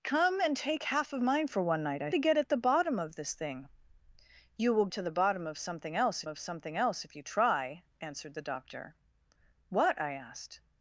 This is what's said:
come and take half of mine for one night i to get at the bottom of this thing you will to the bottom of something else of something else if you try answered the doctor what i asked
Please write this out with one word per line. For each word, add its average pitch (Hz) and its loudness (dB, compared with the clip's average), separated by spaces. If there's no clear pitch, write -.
come 359 2
and 302 2
take 302 -2
half 285 -2
of 262 -2
mine 277 2
for - 0
one 165 2
night 143 -2
i 147 -2
to 349 2
get 311 4
at 302 2
the 277 4
bottom 277 2
of 160 -4
this - -8
thing 139 -8
you 233 2
will 208 4
to 190 -4
the 165 -2
bottom 185 2
of 156 -6
something 165 -6
else 220 0
of 156 -8
something 165 -8
else 220 -2
if - -18
you 147 -12
try 170 0
answered 147 -10
the 151 -8
doctor 131 -8
what 240 2
i 147 -2
asked - -14